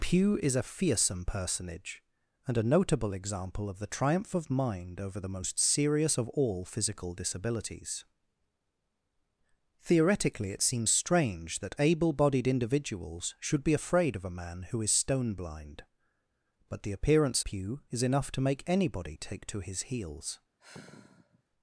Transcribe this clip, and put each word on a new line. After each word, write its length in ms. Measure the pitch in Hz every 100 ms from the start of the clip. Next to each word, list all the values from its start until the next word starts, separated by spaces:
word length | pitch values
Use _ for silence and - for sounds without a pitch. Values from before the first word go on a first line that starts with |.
Pew 360 | - 180 196 208
is 180 | 147 127
a 60 |
fearsome 600 | - - 180 110 - 90
personage, 800 | 90 101 90 - 90 85 - - _ _ _ _
and 120 | - 117
a 60 |
notable 500 | 113 160 196 139 110
example 560 | 95 101 101 92 - 104
of 100 | 95
the 140 | 104
triumph 420 | - 135 175 226
of 140 | 180 156
mind 500 | 131 127 95 90 87
over 220 | 98 98
the 80 | 95
most 280 | 95 90 -
serious 600 | - - 147 151 156 -
of 100 | 113
all 360 | - 127 92
physical 480 | 92 - 104 - 90
disabilities. 880 | 87 90 90 117 117 - 85 92 - - _ _ _ _ _ _ _ _ _ _ _ _ _ _ _ _ _
Theoretically, 720 | - 170 160 202 147 - 98
it 120 | 101
seems 280 | - 120 113
strange 680 | - - 175 131 85 82 -
that 200 | 98 -
able 320 | 147 165 165
bodied 360 | 139 143 131 123
individuals 880 | 131 117 143 143 101 82 85 - -
should 240 | - 151
be 100 | 160
afraid 440 | 147 - 175 165 101
of 80 |
a 60 | 92
man 320 | 87 85 87
who 180 | 90 117
is 100 | 107
stone 420 | - - 135 120
blind. 520 | 92 85 78 76 73 - _ _ _ _ _ _ _ _
But 160 | 101
the 80 | 107
appearance 540 | 98 - 156 143 -
Pew 380 | - 101 95 139 _
is 100 | 120
enough 300 | 127 135 131
to 100 | -
make 260 | 135 139 -
anybody 480 | 190 170 98 85 78
take 280 | - 98 -
to 120 | 107
his 240 | 95 92
heels. 560 | - 127 87 73 - - _ _ - - - - - - _ _ _ _